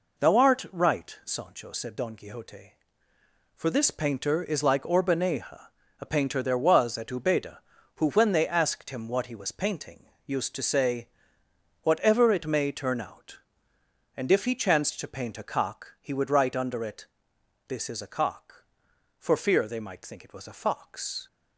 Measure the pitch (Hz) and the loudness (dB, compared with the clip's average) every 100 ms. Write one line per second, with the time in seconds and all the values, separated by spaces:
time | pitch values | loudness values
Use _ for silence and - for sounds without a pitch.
0 | _ _ 147 214 269 254 - 180 170 101 | _ _ 4 6 6 4 -2 0 2 2
1 | - - - - 92 - 98 - 117 110 | -6 -18 -10 -10 -10 -14 -12 -10 -8 -6
2 | 117 110 101 117 107 104 - _ _ _ | -6 -8 -12 -12 -14 -18 -20 _ _ _
3 | _ _ _ _ _ _ 165 220 - - | _ _ _ _ _ _ 0 2 0 0
4 | 147 135 147 160 175 147 143 139 - 175 | -2 -2 -2 -2 -2 0 2 2 2 0
5 | 180 170 185 139 - - - _ _ _ | 2 0 0 -2 -6 -18 -20 _ _ _
6 | - 151 139 139 127 127 151 165 120 113 | -4 -2 0 -2 0 0 6 6 4 -6
7 | 113 123 156 165 85 - _ _ _ - | -6 -2 0 0 -2 -16 _ _ _ -2
8 | 151 196 226 175 165 170 156 - - 127 | 2 4 4 4 2 2 0 -2 -10 -10
9 | 113 123 120 110 98 - 208 170 - - | -4 -4 -4 -8 -10 -4 -4 -4 -10 -18
10 | _ _ - 135 - - - 143 127 123 | _ _ -6 -4 -4 -6 -2 2 2 -2
11 | - _ _ _ _ _ _ _ - 160 | -10 _ _ _ _ _ _ _ 0 4
12 | 220 220 233 196 156 151 143 - 131 123 | 4 6 4 4 0 0 0 -2 -2 -2
13 | 101 - - - _ _ _ _ _ _ | -6 -14 -20 -20 _ _ _ _ _ _
14 | _ - 131 196 247 247 202 151 147 - | _ -8 2 2 2 -2 2 2 2 -6
15 | - 135 120 110 - 135 98 - - _ | -10 -8 -8 -8 -4 -2 -2 -6 -20 _
16 | - 135 131 143 131 127 127 117 113 - | -6 -4 2 4 4 0 -2 -4 -6 -8
17 | - _ _ _ _ _ _ 127 - 110 | -20 _ _ _ _ _ _ -8 -6 -8
18 | 101 - 143 - _ - _ _ _ _ | -8 -2 -2 -2 _ -20 _ _ _ _
19 | _ _ - 156 - 170 107 113 104 92 | _ _ 0 2 4 2 2 -6 -8 -12
20 | - 98 - 95 - - 214 - - - | -14 -16 -16 -16 -16 -4 -4 -4 -8 -12
21 | - - - _ _ | -10 -10 -14 _ _